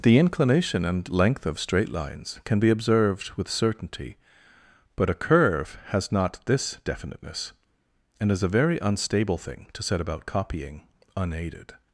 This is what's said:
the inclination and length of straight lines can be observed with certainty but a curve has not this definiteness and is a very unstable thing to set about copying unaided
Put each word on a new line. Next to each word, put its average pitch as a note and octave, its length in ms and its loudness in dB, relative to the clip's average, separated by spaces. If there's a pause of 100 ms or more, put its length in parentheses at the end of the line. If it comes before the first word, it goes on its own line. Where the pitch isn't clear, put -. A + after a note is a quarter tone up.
the A#2 140 8
inclination D3 640 2
and F2 260 -2
length F#2 360 2
of D#2+ 140 -4
straight F#2 300 0
lines D#2+ 540 -10
can G#2 160 0
be A2 120 6
observed A2 680 2
with G2+ 100 -4
certainty - 680 -4 (800)
but F#2 160 0
a E2+ 40 0
curve G#2 600 2 (100)
has - 240 -2
not F#2 340 0
this - 380 -2
definiteness - 720 -10 (640)
and G#2 120 2
is F#2 100 2
a F#2+ 160 2
very D#3+ 220 2
unstable G2+ 580 0
thing - 380 -12
to - 80 -12
set F2+ 180 -2
about D#2+ 240 -6
copying D2+ 600 -6 (320)
unaided E2+ 560 -6 (200)